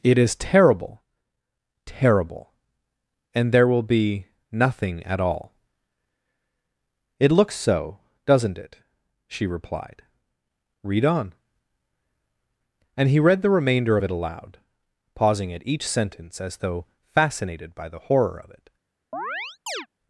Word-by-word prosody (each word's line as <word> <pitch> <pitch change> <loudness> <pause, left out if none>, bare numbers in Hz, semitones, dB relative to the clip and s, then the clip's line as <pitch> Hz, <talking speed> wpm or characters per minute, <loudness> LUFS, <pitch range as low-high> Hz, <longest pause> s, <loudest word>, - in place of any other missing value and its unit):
"It 125 0 +5
is 120 -2 +4
terrible 180 - +4 1.0
terrible. 100 -10 +1 0.8
And 120 0 0
there 125 0 +7
will 120 -1 +2
be 105 -4 0 0.2
nothing 110 -8 -1
at 95 +1 -5
all." 90 -3 -3 1.7
"It 140 +3 +5
looks 200 +5 +4
so, 100 - -2 0.3
doesn't 115 -10 +3
it?" - - -18 0.5
she - - -5
replied. 85 -3 -9 0.8
"Read 100 +5 0
on." 150 - 0 1.6
And 135 0 +3
he 145 +3 +4
read 180 +5 +5
the 205 - +2
remainder 125 - +2
of 100 - +1
it 95 - -3
aloud, 85 -2 -8 0.6
pausing 100 -4 0
at 85 +5 -14
each 145 +2 -3
sentence 95 -6 -4
as 95 -1 -9
though 90 -2 -6 0.2
fascinated 100 - -2
by - - -12
the - - -16
horror - - 0
of - - -22
it. - - -29
110 Hz, 120 wpm, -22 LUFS, 95-130 Hz, 1.7 s, there